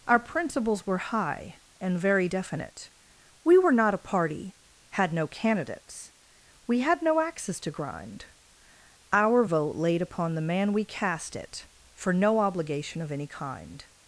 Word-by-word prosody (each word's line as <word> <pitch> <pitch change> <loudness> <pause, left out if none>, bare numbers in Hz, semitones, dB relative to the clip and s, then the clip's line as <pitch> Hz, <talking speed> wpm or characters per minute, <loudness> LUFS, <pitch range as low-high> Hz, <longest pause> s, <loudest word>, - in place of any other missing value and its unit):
Our 240 0 +7
principles 240 - -2
were 190 -1 0
high, 215 +2 -4 0.2
and 185 -1 -2
very 195 0 +3
definite. 190 +1 -6 0.6
We 350 +3 +10
were 360 -6 +5
not 220 -4 +5
a - - -4
party; 185 +1 -3 0.4
had 190 -4 +1
no 160 -2 -1
candidates; 225 +8 -4 0.5
we 240 0 +2
had 335 +5 +2
no 320 0 +4
axes 325 +1 -4
to - - -6
grind. - - -10 0.9
Our 220 +4 +6
vote 160 -8 0
laid 170 +2 +1
upon 170 -2 -3
the 160 - -3
man 185 +6 0
we 215 +1 +1
cast - - -4
it - - -11 0.3
for 185 - -2
no 210 +4 +4
obligation 165 -6 -2
of 155 -2 -8
any 145 +1 -6
kind. - - -11
195 Hz, 155 wpm, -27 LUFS, 170-230 Hz, 0.9 s, We